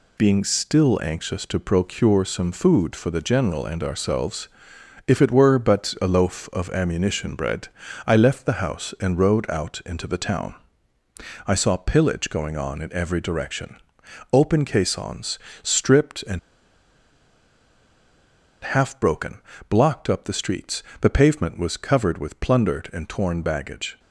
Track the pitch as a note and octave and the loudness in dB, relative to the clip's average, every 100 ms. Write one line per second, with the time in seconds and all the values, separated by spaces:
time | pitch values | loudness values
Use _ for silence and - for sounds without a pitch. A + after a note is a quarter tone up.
0 | _ - G#2 G2 G2 - - D3+ D3 G2+ | _ 0 2 2 0 -4 0 4 4 2
1 | D#2+ D#2+ - F#2+ - F#2 - F#2+ F#2 - | -2 -6 -6 -8 -4 -6 2 0 0 0
2 | A#2 G2+ F#2 - F2+ F2 F#3 D3 E2+ - | 4 4 2 -2 -4 2 4 4 2 -4
3 | F2 E2 - B2+ A#2+ D2+ A1+ E2 C#2+ C2+ | -4 -4 0 0 0 -2 -6 -6 -6 -6
4 | - C2+ D2 - - _ - - - - | -4 -2 -4 -8 -16 _ -20 -20 -20 -8
5 | - B2+ C#3 B2+ C3+ C3+ A2+ G2+ - - | 0 4 6 6 6 4 2 2 0 -4
6 | F#2+ F2+ F2+ - - F#2 F2+ F#2 F2+ E2+ | 2 2 2 -2 -8 -8 -4 -4 -2 0
7 | G2 - D#2+ D2 C2+ A1 - _ - - | -2 -2 -8 -6 -4 -4 -8 _ -18 -10
8 | - A2 A#2+ - - G#2 E2+ - - - | 2 6 4 4 -4 -4 -6 -8 -12 -6
9 | F#2+ F2 F#2+ G#2+ - D#2+ D#2 - - E2+ | -2 2 4 2 0 -6 -6 -12 -10 -10
10 | - F2+ - E2+ G1+ - _ _ _ _ | -6 -6 -4 -4 -6 -12 _ _ _ _
11 | _ - - - - F#2+ - F2+ - D3+ | _ -18 -18 -12 -2 0 2 0 2 2
12 | D#3 - - F#2 D#2 D2+ C#2 D2 D#2+ F2+ | 2 -2 -6 -4 -4 -6 -6 -8 -8 -6
13 | E2+ F2 F2+ E2 C#2 - E2 - _ _ | -4 -4 -2 -6 -6 -10 -12 -18 _ _
14 | - - - C3 D3+ D#3+ C#3+ A2+ F2+ - | -20 -20 2 4 4 0 2 0 0 -4
15 | - - - - - - - - - C3+ | -10 -10 -10 -12 -14 -12 -2 -2 6 4
16 | - - - F2+ _ _ _ _ _ _ | 4 -10 -8 -8 _ _ _ _ _ _
17 | _ _ _ _ _ _ _ _ _ _ | _ _ _ _ _ _ _ _ _ _
18 | _ _ _ _ _ _ - C3+ C3+ - | _ _ _ _ _ _ -4 -2 -2 0
19 | F#2+ D2+ - - _ - - G#2 D3+ B2+ | 0 0 -8 -12 _ -20 0 4 4 2
20 | - F#2+ - - - F#2+ - - - - | -4 -4 -4 -6 -4 -6 -6 -12 -12 0
21 | - - D3 D3 E2 - F2 - - C3+ | 0 6 4 4 -4 -2 -6 -6 0 2
22 | G2+ D#2 D2 - - B2+ G2 C#2 - F2 | 2 -2 -8 -6 0 2 2 -2 -6 -10
23 | D#2 - F#2 E2+ D#2+ D2+ C#2 - - - | -8 -4 -2 -2 -2 -4 -8 -10 -12 -12
24 | _ | _